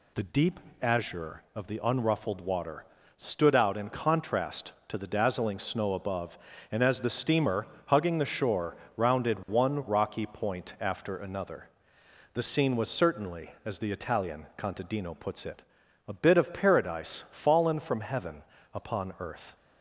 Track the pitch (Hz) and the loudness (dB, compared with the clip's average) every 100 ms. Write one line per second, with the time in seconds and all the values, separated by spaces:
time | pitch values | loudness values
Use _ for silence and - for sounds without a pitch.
0 | _ - 98 139 170 - - - 120 117 | _ -8 -2 2 2 0 -20 -2 2 2
1 | - 87 80 - _ 110 95 107 113 131 | 0 -8 -8 -12 _ -12 -6 -2 0 2
2 | 113 104 - 92 90 90 82 76 - _ | 2 0 -2 -6 -2 -2 -4 -10 -16 _
3 | _ _ - - 151 131 104 101 104 - | _ _ -10 4 6 6 4 0 -6 -2
4 | 151 160 - 104 80 - - - - 101 | 0 0 0 -2 -2 -6 -10 -18 -10 -8
5 | 95 101 120 127 113 95 - 117 104 92 | -4 2 2 2 -2 -2 -6 -2 0 0
6 | 101 92 87 - - - - 110 127 123 | -2 -4 -6 -12 -20 -20 -6 2 4 4
7 | 117 - - 160 135 95 113 - - 143 | -2 -2 0 2 2 0 -4 -18 2 2
8 | 170 165 139 - 131 98 85 - - - | 4 0 -2 0 0 0 -2 -8 -14 0
9 | 117 127 120 101 92 110 131 143 131 104 | 2 4 2 -2 0 2 2 0 0 2
10 | 107 - 107 - 107 90 - - 101 92 | 2 -2 -6 -4 -4 -4 -10 -6 -4 -4
11 | - 95 98 98 90 80 - _ _ _ | -6 -8 -6 -6 -8 -12 -16 _ _ _
12 | _ - - 117 - - 139 120 107 - | _ -20 -8 -4 -2 2 2 2 0 2
13 | 170 135 98 85 78 - 110 98 107 98 | 2 2 -8 -8 -12 -10 -10 -4 -4 -4
14 | - 117 92 76 80 - 104 92 90 110 | -2 0 0 -8 -12 -8 -6 -6 -4 -4
15 | 90 80 - - - - _ _ _ _ | -4 -8 -8 -8 -10 -12 _ _ _ _
16 | - 98 160 180 - - 196 160 98 82 | -14 2 6 6 4 2 6 6 4 -6
17 | 80 - - - 151 156 165 156 - 117 | -6 -8 -10 -2 4 4 4 0 -2 -4
18 | 101 135 87 73 - - _ - - 107 | -2 -4 -4 -12 -20 -20 _ -12 -4 -4
19 | 92 - 87 - - - _ _ | -4 -6 -10 -10 -16 -20 _ _